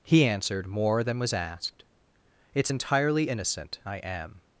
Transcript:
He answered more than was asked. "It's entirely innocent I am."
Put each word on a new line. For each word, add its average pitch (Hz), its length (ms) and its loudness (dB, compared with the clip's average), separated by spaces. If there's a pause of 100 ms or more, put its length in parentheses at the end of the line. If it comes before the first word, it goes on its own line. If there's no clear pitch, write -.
He 160 220 8
answered 98 420 -2
more 107 360 2
than 120 160 -2
was 117 140 -2
asked. 87 500 -6 (680)
"It's 139 180 0
entirely 143 640 0
innocent 92 560 -6
I 98 140 -8
am." 87 440 -10 (180)